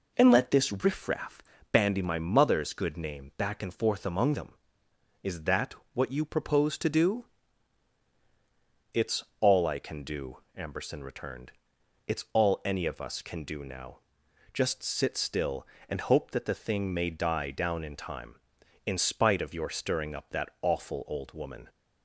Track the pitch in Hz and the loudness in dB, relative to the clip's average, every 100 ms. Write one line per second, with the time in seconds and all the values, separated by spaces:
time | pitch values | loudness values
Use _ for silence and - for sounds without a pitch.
0 | _ - 127 120 127 139 - 101 98 - | _ 6 8 8 6 2 2 2 0 0
1 | - - - - _ - - 117 101 95 | -4 -6 -6 -14 _ -20 2 4 4 2
2 | 90 82 82 120 143 85 73 - 90 78 | 0 -2 2 4 4 2 -2 -4 -4 -2
3 | 80 71 69 - 101 104 95 - 110 104 | -8 -8 -14 -6 -4 -4 -8 0 0 0
4 | 92 87 131 127 71 _ _ _ _ _ | -4 0 0 0 -6 _ _ _ _ _
5 | _ _ 98 85 80 95 131 - _ 120 | _ _ -6 -2 2 2 0 -10 _ -2
6 | 131 139 151 160 - 147 151 - 156 156 | 0 0 -2 -4 2 2 2 0 0 2
7 | 175 233 - _ _ _ _ _ _ _ | 2 0 -10 _ _ _ _ _ _ _
8 | _ _ _ _ _ _ _ _ _ 113 | _ _ _ _ _ _ _ _ _ -2
9 | 113 - - _ 104 95 82 73 - 76 | 0 -4 -8 _ 6 6 4 -2 -6 -10
10 | 69 73 65 62 _ - 78 71 - 76 | -6 -8 -8 -12 _ -10 -8 -8 -10 -10
11 | 67 - 73 64 62 _ _ _ _ _ | -10 -10 -12 -12 -16 _ _ _ _ _
12 | - 107 - 113 104 95 101 95 82 73 | -6 -6 0 4 4 4 0 -2 -2 -4
13 | 67 - - 85 76 73 69 65 62 - | -10 -10 -8 -10 -8 -8 -8 -12 -14 -16
14 | _ _ _ _ _ - 127 - - - | _ _ _ _ _ -2 -2 -2 -8 -2
15 | 131 - - 95 82 67 - - - 101 | -2 -2 -4 -2 -2 -4 -10 -20 -8 -6
16 | - 139 - 123 - 98 - 101 98 87 | 2 2 2 -6 -4 -4 -2 -2 -2 -2
17 | 87 80 85 80 71 71 87 85 78 73 | -2 -2 -2 0 -4 -4 -2 -2 -6 -10
18 | - 67 58 - _ _ _ _ - 92 | -10 -10 -12 -20 _ _ _ _ -6 -2
19 | - - 110 95 78 85 78 - - 85 | -2 4 4 4 -2 -4 -6 -6 -2 -2
20 | 76 71 _ - 69 _ - 80 - 73 | -2 -8 _ -6 -6 _ -2 -2 -4 -8
21 | - 73 67 76 71 58 57 _ _ _ | -6 -8 -8 -10 -10 -12 -16 _ _ _